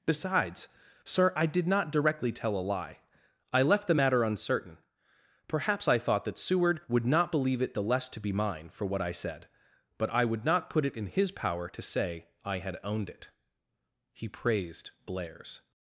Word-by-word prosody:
Besides, 185 +4 +1 0.4
Sir, 185 0 +4
I 160 +1 +3
did 175 +2 0
not 195 -4 +2
directly 155 -4 +2
tell 110 -3 -2
a 90 - -3
lie: 100 +1 -4 0.5
I 130 +1 +5
left 205 +7 +3
the 160 -4 +5
matter 130 -3 +5
uncertain. 110 -3 -1 0.7
Perhaps 195 +7 0
I 125 - +7
thought 105 -3 0
that 105 -3 -5
Seward 175 -3 +2
would 120 -1 +2
not 165 +7 +4
believe 130 -5 +1
it 130 - -1
the 105 - -1
less 125 +4 0
to 115 - -9
be 105 -1 -3
mine 95 -6 -2
for 105 - -6
what 100 0 -2
I 85 -2 -2
said; - - -5 0.5
but 110 - 0
I 125 0 +3
would 115 -1 -2
not 170 +4 +2
put 155 -3 +2
it 140 - -3
in 105 -2 -4
his 195 - +1
power 85 - -3
to - - -11
say 85 -1 -2 0.2
I 100 -2 -3
had 95 -1 -6
owned 105 -1 -3
it.' - - -15 0.8
He 115 - -8
praised 100 -6 -2
Blair's 90 -3 -8
120 Hz, 190 wpm, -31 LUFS, 100-155 Hz, 0.8 s, I